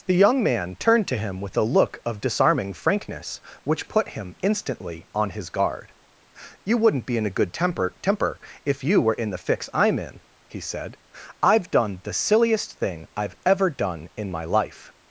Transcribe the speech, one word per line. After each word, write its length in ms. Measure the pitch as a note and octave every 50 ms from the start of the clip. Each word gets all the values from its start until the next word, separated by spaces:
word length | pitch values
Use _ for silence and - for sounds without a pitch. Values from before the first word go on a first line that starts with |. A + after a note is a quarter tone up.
| _
The 100 | - F#3
young 240 | F3 G3 G#3+ C4+ C4+
man 360 | G#3+ D3+ B2 G#2 F2+ F2+ F#2
turned 300 | - - A3+ A3+ A#3 F#3+ -
to 80 | C3
him 240 | G#2 G#2+ G#2 F#2 F#2
with 140 | G2 G2 -
a 60 | B2
look 400 | G#2+ A2+ C#3+ G3 C3 - - - _
of 140 | A#2+ A2+ G#2
disarming 520 | - B2 - - C3 D3+ E3 C3 G2 G2 F#2+
frankness 680 | - - D#3 G3 G#3 - - F2+ D2 D2 - - - - - - - _
which 240 | C#3+ D#3 - -
put 300 | - - G#3+ G#3 - -
him 180 | B2 G2 F2+ F2 _
instantly 640 | - G3+ G#3+ - - - B2+ - G2+ F2 E2+ E2 - _ -
on 160 | G#2+ G#2+ G2+
his 220 | E2+ G#2+ F2+ -
guard. 420 | - G2 G2 E2+ C2 - - - - _ _ _ _ _ _ _ _ - - - - _ _
"You 120 | F#3 A3+
wouldn't 280 | A#3 A3 A3 D#3+ B2+ A2
be 120 | - A#2+
in 100 | A2+ A2
a 100 | G#2 F#2+
good 160 | - G#2 F2 -
temper 420 | - E3+ F#3 F3 - F#2+ F2+ - _
temper 380 | - F#3+ G#3+ - G2+ F2 - - - - - - _
if 180 | C#3+ C3+ - -
you 160 | C#3+ G#3 F#3
were 140 | B2 A2 A2
in 160 | - A2+ G#2+
the 80 | F#2+
fix 320 | F2+ - - B2 - - - -
I'm 240 | C#3 F#3 A3 E3+ A2
in," 220 | E2+ C#2 - - _ _ _ _ _
he 120 | _ - G2
said; 380 | E2+ - - D#2 D2+ - - _ _ _ - - - - - _ -
"I've 260 | F3+ G#3+ A3+ F3 -
done 320 | - C3 A2+ G#2 G2 F2+ -
the 100 | G#2+ F#2+
silliest 640 | - - - G#3 A3+ A#3 A#3 A3 G#3 - - - _
thing 300 | A#2 G2 F2 D#2+ D#2+ - _
I've 200 | G#2+ G#2 G2 - _ _
ever 240 | F3+ G3 F3 G3 F3+
done 400 | C#3 - A2 F#2 F2 D#2 D#2+ F2 _
in 140 | - G#2 G2
my 120 | F2+ E2 E2
life." 480 | E2+ F#2+ G#2+ F#2 - - - - - _ _ _ _